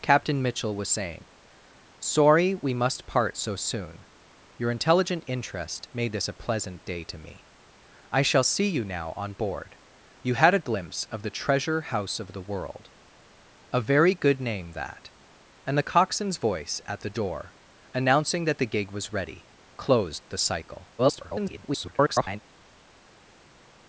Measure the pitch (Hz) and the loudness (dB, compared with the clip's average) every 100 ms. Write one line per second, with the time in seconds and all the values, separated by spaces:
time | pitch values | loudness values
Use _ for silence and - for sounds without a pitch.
0 | - 143 - 143 127 - 110 101 101 110 | 6 4 4 0 -2 -2 -4 -2 -2 -2
1 | 92 80 - - - - - - - - | -4 -8 -16 -20 -20 -20 -20 -20 -20 -10
2 | - 156 147 160 180 190 139 123 127 - | -2 6 8 8 4 0 -2 0 0 -2
3 | - 131 107 - - 98 - 110 85 82 | 0 2 2 -2 -6 -4 -4 -6 -8 -14
4 | - - - - - - 120 120 160 175 | -20 -20 -20 -20 -20 -4 -2 0 4 4
5 | 185 175 - 127 - 92 80 - - 120 | 2 -4 -4 -6 -4 -8 -8 -10 -8 -4
6 | 117 104 - - - 110 101 90 - 87 | -2 -2 -4 -6 -4 -2 -4 -8 -8 -8
7 | 82 87 - - - - - - - - | -8 -12 -14 -18 -20 -20 -20 -20 -20 -20
8 | - 131 143 143 127 - 202 160 101 90 | -2 2 4 4 4 2 2 2 -2 -4
9 | 82 - 101 101 107 80 - - - - | -6 -6 -6 -2 -2 -2 -8 -18 -20 -20
10 | - - 127 120 160 190 147 104 85 - | -20 -8 -2 6 6 6 0 -4 -4 -10
11 | - 107 104 - - 139 160 160 151 113 | -8 -6 -6 -4 0 0 0 -4 -2 -4
12 | 98 - 95 101 92 98 80 - - - | -4 -8 -8 -10 -6 -6 -6 -10 -18 -20
13 | - - - - - - - 127 113 139 | -20 -20 -20 -20 -20 -20 -2 -2 4 6
14 | 175 196 143 135 123 104 85 82 67 - | 6 4 2 2 -2 -4 -6 -8 -8 -10
15 | - - - - - - - 143 - 175 | -20 -20 -20 -20 -20 -10 -2 -2 2 2
16 | 185 - 202 170 113 87 76 - - 104 | 2 0 -4 -2 -2 -2 -6 -10 -8 -8
17 | - 117 98 76 - - - - - 127 | -6 -4 -4 -4 -10 -20 -20 -20 -8 -2
18 | 127 139 151 175 156 147 120 107 98 101 | 4 4 2 -2 0 0 0 -2 -2 -6
19 | - 101 90 - - - - - - 123 | -4 -4 -6 -10 -18 -20 -20 -10 2 4
20 | 90 71 - 98 - 85 - - - - | 4 -6 -8 -4 -2 -2 -6 -16 -16 2
21 | 131 - - 208 196 - - 143 - - | 2 2 -8 -6 -6 -8 -6 -6 -2 2
22 | 143 - - 101 - - - - - - | 4 4 0 -6 -10 -20 -20 -20 -20 -20
23 | - - - - - - - - | -20 -20 -20 -20 -20 -20 -20 -20